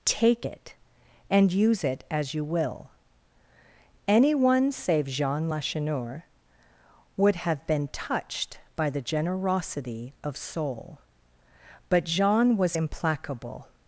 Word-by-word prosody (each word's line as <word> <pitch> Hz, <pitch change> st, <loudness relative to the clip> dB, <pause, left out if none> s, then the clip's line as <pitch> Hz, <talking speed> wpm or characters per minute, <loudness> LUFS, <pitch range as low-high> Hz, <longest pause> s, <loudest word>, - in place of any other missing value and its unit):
Take 230 Hz, +2 st, +4 dB
it, -, -, -9 dB, 0.5 s
and 195 Hz, -2 st, +5 dB
use 210 Hz, -2 st, +3 dB
it 130 Hz, -1 st, -2 dB
as 150 Hz, -4 st, -2 dB
you 155 Hz, -1 st, -3 dB
will." 160 Hz, -3 st, -3 dB, 1.2 s
Anyone 260 Hz, +3 st, +5 dB
save 160 Hz, -, 0 dB
Jean 145 Hz, +3 st, -1 dB
Lacheneur 150 Hz, -2 st, -3 dB, 0.9 s
would 200 Hz, -1 st, +4 dB
have 165 Hz, -5 st, -3 dB
been 145 Hz, -2 st, 0 dB
touched -, -, -4 dB, 0.2 s
by 155 Hz, -2 st, +1 dB
the 145 Hz, 0 st, -4 dB
generosity 155 Hz, -6 st, -3 dB
of 145 Hz, -2 st, -5 dB
soul. 140 Hz, -8 st, -6 dB, 0.9 s
But 180 Hz, -1 st, +4 dB
Jean 205 Hz, +7 st, +4 dB
was 180 Hz, -3 st, +1 dB
implacable. 155 Hz, -4 st, -4 dB
160 Hz, 110 wpm, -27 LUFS, 145-195 Hz, 1.2 s, and